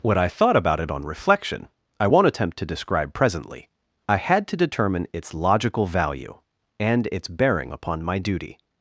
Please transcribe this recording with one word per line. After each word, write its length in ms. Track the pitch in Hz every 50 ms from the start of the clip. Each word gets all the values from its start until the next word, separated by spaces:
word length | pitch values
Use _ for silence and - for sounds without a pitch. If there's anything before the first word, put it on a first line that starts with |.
What 160 | - 110 101
I 120 | 90 90 85
thought 260 | - - 214 247 226
about 240 | 123 80 82 76 76
it 100 | 82 -
on 140 | 76 69 73
reflection, 640 | 76 78 - - - 202 202 - - - - - - _ _ _ _ _ _
I 80 | 107
won't 220 | 101 131 180 202
attempt 280 | 151 - - 110 87 - -
to 60 | -
describe 480 | 80 82 - - - 92 80 73 71 -
presently. 540 | - 139 120 85 80 58 50 - 62 - _ _ _ _ _ _ _ _
I 80 | - 101
had 320 | 98 - - 180 208 202
to 80 | - -
determine 520 | 170 180 156 - - 110 98 92 87 87 -
its 220 | - 85 - - -
logical 540 | 80 80 92 101 110 117 117 - 117 104
value, 520 | 90 85 92 80 73 71 65 58 - - _ _ _ _ _ _ _ _ -
and 300 | 104 110 117 123 110 87
its 160 | - 95 -
bearing 460 | - 87 - 131 135 104 80 64 64
upon 320 | 71 - - 90 82 80 82
my 160 | 87 90 98
duty. 400 | 92 101 95 82 - - - _ _ _ _ _